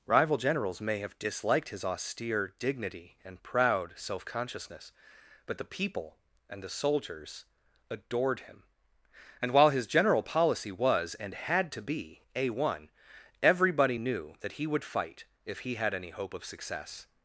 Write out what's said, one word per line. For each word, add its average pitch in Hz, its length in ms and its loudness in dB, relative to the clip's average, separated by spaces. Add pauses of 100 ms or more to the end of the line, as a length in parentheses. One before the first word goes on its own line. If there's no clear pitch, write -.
Rival 147 320 4
generals 120 440 0
may 107 180 -2
have 101 200 -8
disliked 107 500 0
his 101 160 -8
austere 101 720 -4
dignity 101 680 -4
and 92 200 -16
proud 104 520 2
self - 300 -8
consciousness, - 680 -8 (540)
but - 120 -6
the 101 80 -8
people 135 500 -6 (340)
and 98 140 -10
the 92 60 -10
soldiers 110 760 -4 (460)
adored 123 500 -2
him; - 220 -20 (800)
and 123 100 -2
while 143 200 10
his 127 160 0
general 160 360 4
policy 156 480 2
was, 95 440 2
and 98 200 -8
had 170 380 0
to 113 80 -6
be, 104 400 -6 (120)
a 131 160 0
one, 107 400 -2 (540)
everybody 151 540 6
knew 110 440 -4
that 101 140 -6
he 147 120 -4
would 151 180 0
fight 87 400 -6 (220)
if 104 140 -8
he 123 160 -4
had 107 180 0
any 90 160 -6
hope 98 240 -8
of 90 100 -10
success. - 600 -10 (180)